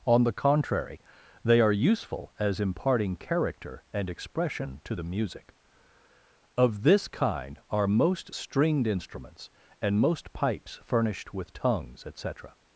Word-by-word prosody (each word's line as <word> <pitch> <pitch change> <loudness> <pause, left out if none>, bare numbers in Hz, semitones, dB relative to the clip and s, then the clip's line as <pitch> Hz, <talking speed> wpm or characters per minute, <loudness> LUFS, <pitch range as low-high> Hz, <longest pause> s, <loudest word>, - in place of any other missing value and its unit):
On 120 0 +6
the 120 - +2
contrary, 145 +1 +1 0.4
they 115 0 +7
are 110 -2 +6
useful 155 - 0
as 105 -2 0
imparting 100 0 0
character - - -3
and 100 -3 -2
expression 70 -4 -5
to - - -5
the 85 - -6
music. 95 +2 -5 1.0
Of 115 -5 +3
this 195 +6 +6
kind 70 +3 -3
are 105 -1 +1
most 165 - +2
stringed 145 -3 +1
instruments 95 -5 -6 0.3
and 100 0 +2
most 165 +6 +1
pipes - - -3
furnished 115 -5 -1
with 95 -2 -7
tongues, 60 -7 -2
et - - -12
cetera. - - -9
105 Hz, 135 wpm, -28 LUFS, 95-125 Hz, 1.0 s, they